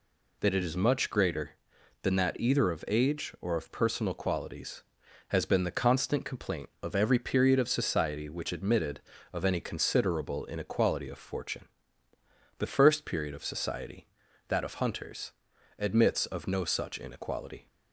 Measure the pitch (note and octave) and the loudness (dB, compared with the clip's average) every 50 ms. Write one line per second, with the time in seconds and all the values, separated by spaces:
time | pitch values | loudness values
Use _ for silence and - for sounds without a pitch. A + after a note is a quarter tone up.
0 | _ _ _ _ _ _ _ _ - G2+ F#2 F#2+ F#2+ E2+ D#2 F2 F#2+ A#2 C3+ C3 | _ _ _ _ _ _ _ _ 0 2 2 2 0 0 0 2 2 2 2 2
1 | - - - G#2 G2 F2+ D2+ D#2 D2+ - - _ _ _ _ _ - _ _ _ | -2 0 2 2 2 2 2 -2 -6 -6 -10 _ _ _ _ _ -20 _ _ _
2 | - F#2+ F#2 F#2+ F#2 E2+ - - A#2 A#2+ C#3 C#3+ A2+ F2+ E2+ E2 - - G#2 A#2 | 0 0 2 2 2 0 0 0 0 2 4 4 4 2 0 -2 -2 0 2 2
3 | B2+ C3+ D3+ - - - - _ - F2+ E2+ E2 - - - - A#2 A2+ - - | 2 2 0 -2 -6 -12 -12 _ -4 -2 -2 -2 -2 -6 -2 0 0 0 0 0
4 | A2 G2 F2 - - - E2 D#2 C#2+ - C#2 D2 - - - - _ _ _ _ | -2 -2 -2 -2 -2 -2 -2 -2 -2 -6 -10 -10 -10 -12 -14 -14 _ _ _ _
5 | _ - - - _ _ - F#2+ F2+ - G2+ F#2 F#2 F2+ - - - A#2+ B2+ B2+ | _ -20 -20 -20 _ _ 0 0 4 4 2 2 2 0 -2 2 4 4 4 4
6 | - - D3 C#3 C#3+ - C3+ - - - F2+ D2 C#2+ _ _ _ - F2 F#2+ G2 | 2 -2 -2 -4 -2 -6 -10 -8 -6 -6 -6 -6 -6 _ _ _ -8 -2 0 0
7 | G#2 A2+ B2+ A#2+ - - - B2+ C3 C3+ C3 C3 B2 - - - - - - G2 | 4 4 4 2 2 0 2 4 4 6 4 4 2 0 -2 -2 -2 0 0 0
8 | E2 D2+ D2 D2+ D2+ D2+ D#2 F2 E2 - F2+ D#2 F#2 G2+ A#2 G#2+ E2 D2 C#2+ - | 0 0 -2 -4 -6 -6 -6 -6 -6 -6 -6 -4 0 2 2 2 2 -2 -4 -8
9 | _ - - - - _ - F2 F2 F#2+ F#2 F2 - - - E2 - - - C3 | _ -20 -20 -20 -20 _ -6 0 0 2 2 0 -2 -6 -4 -2 -2 2 2 2
10 | A2 F#2+ E2+ D#2+ D2 - D2 C#2+ - - D#2+ D#2+ D2+ - - - A2+ G2+ D#2+ D2 | 2 2 0 -2 -2 -4 -4 -6 -4 -6 -6 -8 -6 -6 -2 0 2 2 2 -2
11 | C#2+ C2+ C2+ - - - - C2+ - - - - - _ _ _ _ _ _ _ | -4 -8 -10 -12 -12 -8 -8 -8 -6 -8 -10 -10 -12 _ _ _ _ _ _ _
12 | _ _ _ _ _ _ _ _ _ _ _ _ G2+ - - - C3+ D#3 D3+ - | _ _ _ _ _ _ _ _ _ _ _ _ -6 -2 4 8 8 8 8 6
13 | - - - D#2+ D2+ D2 C#2+ - - - - - - - - B1+ C2 - - - | -4 -4 -4 -4 -4 -4 -8 -8 -8 -8 -6 -4 -4 -4 -4 -6 -8 -10 -12 -16
14 | - _ _ _ _ _ _ _ _ _ G2 F2+ D2+ - - - B2+ A#2+ G2 - | -18 _ _ _ _ _ _ _ _ _ -4 -2 -2 -4 -4 -2 -2 -2 -2 -4
15 | - F#2 F#2+ - - - _ _ _ _ _ _ _ _ _ - G#2 G2 G2 A2+ | -10 -10 -10 -12 -12 -12 _ _ _ _ _ _ _ _ _ -4 -4 2 4 6
16 | A#2 G2 - - - - F#2+ F2 - F#2 F#2+ F#2+ F#2 - - - - - - - | 6 6 4 0 -6 -4 -6 -6 -2 -2 -2 -2 -2 -2 -4 -4 -4 -6 -8 -10
17 | - B1+ A#1+ - - - - A1+ - C2+ - - _ _ _ _ _ _ | -10 -10 -10 -10 -6 -6 -6 -6 -6 -10 -14 -14 _ _ _ _ _ _